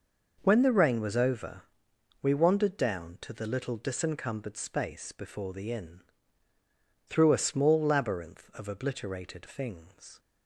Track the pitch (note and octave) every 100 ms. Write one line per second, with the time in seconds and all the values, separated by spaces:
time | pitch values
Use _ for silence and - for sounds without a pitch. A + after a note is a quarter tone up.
0 | _ _ _ _ - A3 C4 A3 D3+ A#2
1 | G#2+ A#2 B2+ A#2+ - F2+ _ _ _ _
2 | _ _ C#3 C#3+ E3+ G3+ G3+ - B2 F#2
3 | E2+ F2+ - A#2 A2 B2 - A2+ F3+ -
4 | E3 D3+ C3 G#2+ G#2 - - D3 A2+ -
5 | - - G2 - F#2+ F#2 G#2 A#2 E2 F2+
6 | _ _ _ _ _ _ _ _ _ _
7 | _ - D#3+ B2+ - C#3 C#3+ D#3+ D3+ D3
8 | A2+ F2+ E2 - - - G#2 G2 C3+ -
9 | G2+ F#2 F#2 F2 - - C3 E2+ E2 _
10 | - - _ _